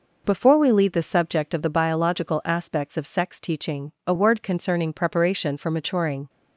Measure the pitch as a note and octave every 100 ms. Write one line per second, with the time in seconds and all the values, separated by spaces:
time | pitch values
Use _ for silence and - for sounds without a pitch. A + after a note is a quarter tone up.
0 | _ _ - G3 B3 D4+ C#4+ G#3 G3 F3
1 | - F3 E3+ D#3+ D3 D#3 D#3+ D#3+ D#3+ D#3+
2 | E3+ F3 D#3+ D#3 - E3+ - D3+ C#3+ -
3 | C#3+ - F3+ - - D#3+ - C#3+ C#3+ _
4 | - F3 G#3 A3+ - F3 - F3 E3 -
5 | E3+ E3+ F3 F#3+ D3+ C#3+ E3+ D#3+ - F3+
6 | E3 C#3 C#3 _ _